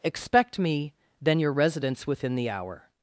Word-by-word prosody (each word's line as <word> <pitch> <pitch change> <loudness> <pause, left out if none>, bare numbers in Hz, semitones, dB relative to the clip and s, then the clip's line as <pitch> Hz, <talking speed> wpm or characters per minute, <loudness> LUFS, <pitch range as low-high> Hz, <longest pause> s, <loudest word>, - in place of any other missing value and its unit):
Expect 245 -3 +2
me, 150 -5 -1 0.3
then, 155 0 +3
your 150 -2 +1
residence 145 -3 0
within 130 -3 -2
the 120 -1 -2
hour." 95 -3 -9
145 Hz, 160 wpm, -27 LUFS, 125-160 Hz, 0.3 s, then